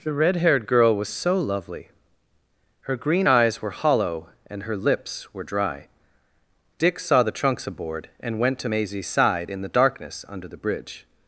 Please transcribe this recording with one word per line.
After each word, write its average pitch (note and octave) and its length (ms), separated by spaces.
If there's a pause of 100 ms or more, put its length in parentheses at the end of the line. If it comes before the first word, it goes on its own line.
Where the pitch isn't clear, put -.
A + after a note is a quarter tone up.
The D#3 100
red D#3+ 240
haired D3+ 280
girl A#2 300
was G#2 140
so - 280
lovely. G2 520 (920)
Her C3+ 140
green E3 340
eyes A#2+ 340
were G#2 100
hollow F#2+ 580 (180)
and G2+ 160
her A2 140
lips - 580
were F#2+ 80
dry. F2+ 460 (920)
Dick F3 220
saw B2+ 240
the G#2+ 80
trunks C3 340
aboard, D#2+ 420 (120)
and A2+ 180
went B2+ 220
to B2 80
Maisie's G#2 420
side F#2+ 440
in F#2+ 120
the F#2+ 60
darkness B2 600
under F2 200
the D#2 100
bridge. - 480 (220)